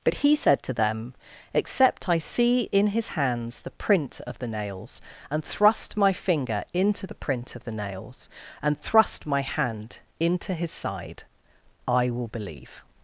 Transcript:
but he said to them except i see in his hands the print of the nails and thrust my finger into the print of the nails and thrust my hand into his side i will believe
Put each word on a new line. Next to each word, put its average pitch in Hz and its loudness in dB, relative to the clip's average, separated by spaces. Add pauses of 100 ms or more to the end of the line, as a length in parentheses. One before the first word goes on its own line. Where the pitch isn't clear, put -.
but 165 2
he 294 4
said 165 4
to 135 -2
them 110 -2 (400)
except - 2
i 170 4
see 240 2
in 202 4
his 208 -2
hands 120 -2
the - -8
print - 0
of 120 -8
the 120 -4
nails 104 -6 (300)
and 156 -2
thrust - 2
my 196 4
finger 131 0
into 190 0
the - -12
print 123 -4
of 113 -10
the 113 -6
nails 104 -8 (340)
and 147 0
thrust - 4
my 139 0
hand 117 -4 (180)
into 175 2
his 165 -2
side - -6 (640)
i 123 2
will 120 -4
believe 85 -10 (200)